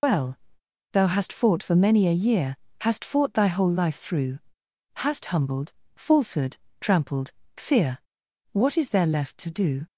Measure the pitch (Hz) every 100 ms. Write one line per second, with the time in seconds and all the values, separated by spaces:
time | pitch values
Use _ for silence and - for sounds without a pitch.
0 | 285 180 127 131 - - _ _ _ 196
1 | 190 185 - - 226 170 - 175 202 220
2 | 180 170 214 214 135 143 - - 226 220
3 | - 285 294 - 202 175 185 175 170 151
4 | - 160 131 131 - _ _ _ _ -
5 | 269 294 - 170 135 135 143 _ - -
6 | - 208 - 156 131 - - _ - 180
7 | 143 139 131 _ - - - 262 139 127
8 | _ _ _ _ _ 196 262 330 285 196
9 | 165 156 139 - 170 160 180 135 160